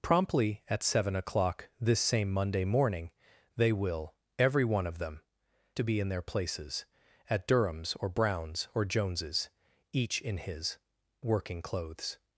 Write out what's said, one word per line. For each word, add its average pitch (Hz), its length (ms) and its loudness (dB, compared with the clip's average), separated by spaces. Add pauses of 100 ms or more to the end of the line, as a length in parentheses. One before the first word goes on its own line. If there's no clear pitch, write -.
Promptly 143 680 2
at 107 140 -2
seven 98 320 2
o'clock 92 540 0 (100)
this 113 200 4
same 104 320 0
Monday 98 340 0
morning 98 460 0 (440)
they 117 160 4
will 90 420 -2 (260)
every 135 260 6
one 101 220 2
of 82 100 -6
them 80 240 -6 (520)
to 127 100 -2
be 110 160 2
in 98 100 0
their 92 120 -2
places - 640 -4 (440)
at 104 180 0
Durham's 90 520 2
or 101 80 -2
Brown's 90 680 0
or 110 100 0
Jones's, 92 680 -2 (420)
each 123 280 -2
in 104 180 -4
his 82 400 -6 (440)
working 98 400 -2
clothes. - 560 -6 (200)